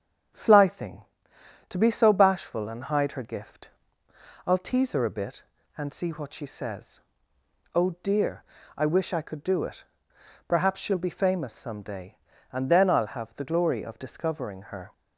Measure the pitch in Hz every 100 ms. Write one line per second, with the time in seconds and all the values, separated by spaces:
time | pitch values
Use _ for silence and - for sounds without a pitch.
0 | _ _ _ - - 208 196 - 101 -
1 | - _ _ _ - - _ 180 233 -
2 | 220 190 190 185 - 113 104 117 131 147
3 | 143 139 113 107 - - - _ _ _
4 | _ _ - - - 180 - 254 262 139
5 | 117 107 104 - _ _ _ - 147 -
6 | 175 156 147 - 143 - 123 101 - -
7 | _ _ _ _ _ _ _ 170 180 170
8 | 196 208 165 92 _ - - - 151 180
9 | 185 170 - 147 180 185 95 - _ _
10 | _ _ - - _ 165 190 - - 185
11 | 175 - 190 185 127 - 120 104 101 98
12 | 92 _ _ _ _ 131 131 170 190 143
13 | 107 131 113 - 139 165 170 120 110 -
14 | 123 - 160 151 117 95 95 98 92 _
15 | _